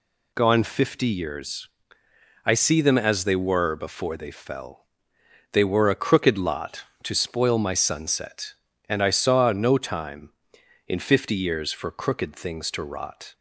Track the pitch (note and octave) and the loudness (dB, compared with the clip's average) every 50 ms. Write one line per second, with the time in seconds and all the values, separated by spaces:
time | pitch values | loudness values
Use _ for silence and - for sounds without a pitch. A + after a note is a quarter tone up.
0 | _ _ _ _ _ _ _ - A#2+ A2+ A#2 A#2 G#2+ - - - - - - - | _ _ _ _ _ _ _ 2 4 4 4 4 2 0 -2 -2 -2 -2 -2 -4
1 | B2+ A#2+ G#2 F2+ E2+ D2+ C#2+ D2 C2+ - - - - _ _ _ _ _ - _ | -4 -4 -2 -4 -6 -6 -8 -10 -10 -10 -12 -12 -14 _ _ _ _ _ -20 _
2 | _ _ _ _ _ _ _ _ _ G#2+ A2+ - - - E3 D#3+ C#3+ C#3+ C3 B2+ | _ _ _ _ _ _ _ _ _ 0 2 2 4 2 2 4 6 6 4 6
3 | G#2+ A2 G#2+ F#2 F2+ G2+ F#2+ F#2 F#2 F#2 F#2 F2+ F2 D#2+ D#2 D2+ D#2+ D#2 - - | 4 2 0 0 0 0 0 2 2 2 2 2 2 0 -2 -4 -8 -12 -8 -8
4 | F#2+ E2 D#2+ D2+ D2+ D2 - - - - C#2 C2+ C2 B1+ - _ _ _ _ _ | -6 -6 -6 -6 -10 -14 -14 -16 -12 -12 -12 -12 -12 -14 -18 _ _ _ _ _
5 | _ _ _ _ _ _ _ _ _ _ - G#2 G2+ F#2+ F#2+ G#2+ G#2+ G2+ G2 - | _ _ _ _ _ _ _ _ _ _ 2 2 2 4 4 4 4 4 2 0
6 | - - E3 D3+ - C3+ G#2+ G2 F2+ E2+ C#2+ D2+ E2 - - - - _ _ _ | 4 4 4 6 6 4 2 2 -2 -2 -2 -4 -6 -10 -12 -16 -18 _ _ _
7 | - - A2 - - - - A#2+ B2 B2 A#2+ A2+ G#2 F#2+ F#2 - - - E2 D2 | -10 -6 -4 -4 -4 -4 -2 0 0 2 2 2 0 -2 -2 -2 -2 -2 -4 -6
8 | D#2+ D#2+ - - - - - - - - - _ _ _ _ _ _ - G#2+ G2+ | -6 -6 -6 -6 -8 -12 -14 -16 -16 -16 -16 _ _ _ _ _ _ -6 0 2
9 | G2+ G2 F#2 - - C3 B2+ C3 B2 A#2+ G2+ G2 A2 A#2+ C3+ C3 - - G2+ E2 | 2 2 2 2 2 2 4 4 4 2 2 2 2 2 2 2 0 -4 -6 -6
10 | D#2 D2 C#2+ D2 D2+ D2 _ _ _ _ _ _ _ _ _ _ _ _ F#2 F2 | -6 -8 -12 -14 -16 -20 _ _ _ _ _ _ _ _ _ _ _ _ -6 -6
11 | - - C#3 B2 - - A2+ F#2+ F#2 F2 E2 D#2 D#2 - - - - E2 - - | 2 2 2 2 4 -2 -4 -2 0 -2 -2 -2 -4 -6 -8 -8 -8 -10 -10 -6
12 | - - B2+ - F#2 D2+ D2+ - - F2+ E2 D#2+ D2+ - - - D#2+ C#2+ C#2 C#2 | -4 -4 -2 -4 -6 -8 -8 -10 -8 -8 -8 -6 -8 -8 -8 -8 -8 -8 -8 -10
13 | C#2 D2+ - _ - - - _ | -10 -12 -14 _ -20 -20 -20 _